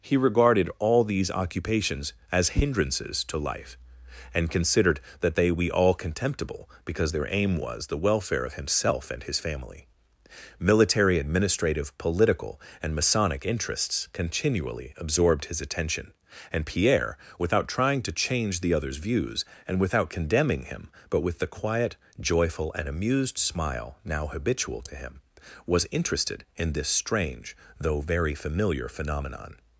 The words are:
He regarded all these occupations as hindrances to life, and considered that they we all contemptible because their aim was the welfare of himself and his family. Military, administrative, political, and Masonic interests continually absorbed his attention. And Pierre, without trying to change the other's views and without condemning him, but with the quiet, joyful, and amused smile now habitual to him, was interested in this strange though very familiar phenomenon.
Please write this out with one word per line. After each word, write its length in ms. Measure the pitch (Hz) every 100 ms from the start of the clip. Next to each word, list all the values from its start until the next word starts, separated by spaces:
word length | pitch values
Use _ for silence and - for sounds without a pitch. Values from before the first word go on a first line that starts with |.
He 160 | - 135
regarded 520 | 131 107 120 110 85 -
all 240 | 104 120
these 280 | 107 98 90
occupations 800 | - 92 95 - 110 - 69 71 - -
as 180 | 90 87
hindrances 720 | - 143 113 71 - - -
to 120 | - 78
life, 400 | 71 - - - - - - - -
and 160 | 87 82
considered 500 | 95 87 117 92 76 - -
that 160 | 87
they 160 | 82 87
we 180 | 85 87
all 240 | 85 92
contemptible 760 | 90 82 78 135 143 - - - -
because 280 | - - 82
their 160 | 78 62
aim 300 | 101 101 85
was 300 | 60 58 -
the 100 | 73
welfare 480 | 98 107 - 67 64
of 80 |
himself 560 | - 69 - 95 67 -
and 140 | 60
his 160 | - -
family. 500 | 82 71 55 50 - _ _ _ _ - - -
Military, 580 | 90 107 107 110 98 85
administrative, 800 | 71 90 98 - 80 76 71 -
political, 600 | 87 85 110 107 50 - - -
and 140 | 80
Masonic 500 | 78 - 110 101 71
interests 640 | - 117 - - - - -
continually 800 | - 82 - 151 110 65 57 62 -
absorbed 480 | 78 87 85 78 -
his 140 | 87
attention. 520 | - - 78 - - _ _ - -
And 140 | 82 76
Pierre, 520 | - 110 107 57 - - -
without 300 | 87 104 -
trying 340 | - 135 139
to 100 | -
change 480 | 76 - 127 107 90
the 140 | 87
other's 240 | 80 69 69
views 480 | 92 120 60 - - - -
and 140 | 92
without 300 | 92 117 80
condemning 540 | - 80 117 151 71
him, 260 | - - - - -
but 120 | 85
with 160 | 87 85
the 100 | 87
quiet, 480 | - 107 113 120 - _ -
joyful, 540 | 95 85 85 - 80
and 140 | - 71
amused 500 | 78 107 135 131 -
smile 580 | - 85 78 62 57 -
now 220 | - 76 76
habitual 560 | - 76 127 - 57
to 140 | - 67
him, 260 | 64 - _ - - - -
was 220 | 87 -
interested 520 | 151 170 - - - - -
in 180 | 85
this 160 | 73 73
strange 680 | - - 113 78 58 57 - - -
though 220 | 82 73
very 320 | 76 87 80
familiar 560 | 76 76 80 104 69 60
phenomenon. 680 | - 73 73 67 - - - _